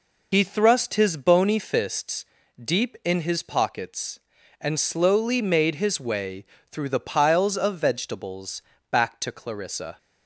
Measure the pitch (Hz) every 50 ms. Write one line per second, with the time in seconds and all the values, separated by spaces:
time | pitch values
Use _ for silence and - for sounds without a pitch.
0 | _ _ _ _ _ _ - 196 196 - - 214 208 220 240 247 - - - -
1 | 214 202 160 147 127 180 175 180 190 202 214 220 - - - 123 104 95 - -
2 | - - - - - _ _ _ _ _ _ - 120 117 160 196 240 240 - -
3 | _ 175 175 180 147 170 170 165 - - - 135 113 104 - - 92 - - -
4 | - - - _ _ _ _ _ _ _ _ _ - 147 156 147 - - - 165
5 | 175 185 196 220 226 233 254 254 220 190 175 160 156 160 151 143 202 208 190 -
6 | 135 117 107 101 98 95 95 95 101 _ - _ _ _ - 156 147 135 127 123
7 | - - - 160 147 156 165 180 196 208 190 196 - 208 196 160 156 139 120 117
8 | - - 117 95 98 95 95 95 95 - - - _ _ _ _ _ _ - 120
9 | 117 - _ _ - 123 - - - 120 110 101 98 90 - - 85 80 82 _
10 | _ _ _ _ _